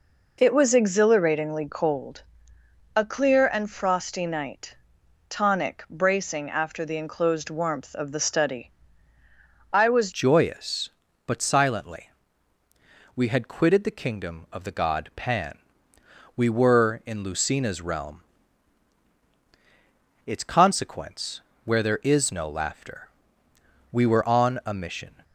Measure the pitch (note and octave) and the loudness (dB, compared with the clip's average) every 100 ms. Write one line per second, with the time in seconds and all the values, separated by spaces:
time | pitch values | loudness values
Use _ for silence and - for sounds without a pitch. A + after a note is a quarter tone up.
0 | _ _ _ _ B3+ C4+ C4+ B3 G#3 F#3+ | _ _ _ _ 4 6 4 4 4 4
1 | G#3+ A3+ E3+ D#3 D3+ D#3 D3 - D#3+ C#3 | 4 6 4 0 -2 -4 -6 -2 -2 -2
2 | A#2+ - - _ - - _ _ _ - | -8 -18 -20 _ -20 -20 _ _ _ -4
3 | G#3+ - C#4 C4+ C4 G#3+ G#3 - F#3+ F3+ | -2 0 4 4 2 0 -6 -4 0 0
4 | - F#3+ E3+ D#3+ C3+ - - - _ _ | -2 -6 -4 -4 -6 -12 -20 -20 _ _
5 | _ _ _ - G#3 F#3+ C#3 - - D#3+ | _ _ _ -2 0 2 -2 -6 -18 0
6 | F#3 G3 F#3 D#3 D3 D#3 D#3 - D#3+ D#3 | 0 0 -4 -8 -6 -4 -4 -6 -8 -6
7 | D#3 - E3 D#3+ D3+ D#3 E3 C#3+ - - | -8 -2 0 0 -6 -4 -4 -4 -8 -10
8 | D3 D3 - E3 D3 B2+ - _ _ _ | -8 -4 -2 0 -2 -4 -14 _ _ _
9 | _ _ _ - _ _ _ G3 A3+ B3 | _ _ _ -20 _ _ _ 2 4 4
10 | G3+ - B2+ D#3+ A2 - - - - _ | 0 0 4 4 4 -4 -10 -8 -8 _
11 | _ _ - A#2+ - C#3+ C#3 G#2+ D#2 E2 | _ _ -8 -6 0 2 2 0 -8 -16
12 | - _ _ _ _ _ _ _ _ - | -18 _ _ _ _ _ _ _ _ -20
13 | - - A#2+ B2+ - - E3 G3 G#3 - | -14 -4 0 0 -4 0 4 4 0 -6
14 | C3+ G#2+ F2+ E2 - F#2+ F#2+ - E2 D#2 | -8 -6 -8 -10 -14 -10 -8 -2 -2 -2
15 | D2+ - - A#2 D2 - _ _ _ _ | -6 -10 -4 -4 -6 -12 _ _ _ _
16 | _ - - - A#2+ A2+ B2+ A#2+ A2+ A2+ | _ -20 -14 -2 0 4 6 6 4 -2
17 | - G#2+ G2 F2+ - C#3 B2 F2 E2+ D#2+ | -10 -8 -6 -4 -2 0 -2 -4 -6 -6
18 | D2 E2+ _ _ _ _ _ _ _ _ | -6 -14 _ _ _ _ _ _ _ _
19 | _ _ _ _ _ _ _ _ _ _ | _ _ _ _ _ _ _ _ _ _
20 | _ _ - A2 - E3+ F#3+ - - - | _ _ -10 -10 0 4 4 4 -6 -10
21 | D#2 - - - _ _ - A2+ G#2+ G#2+ | -14 -12 -12 -12 _ _ -2 0 2 0
22 | C3+ D3 C#3 F2+ D#2 D2+ D2+ - - - | 2 2 0 -4 -6 -4 -6 -8 -18 -20
23 | - _ _ _ _ _ _ _ _ A#2+ | -20 _ _ _ _ _ _ _ _ 0
24 | A#2+ A2 A#2 A#2+ B2 B2 - G2 F2 - | 4 4 4 2 2 -2 -6 -8 -8 -10
25 | F2+ - _ | -14 -20 _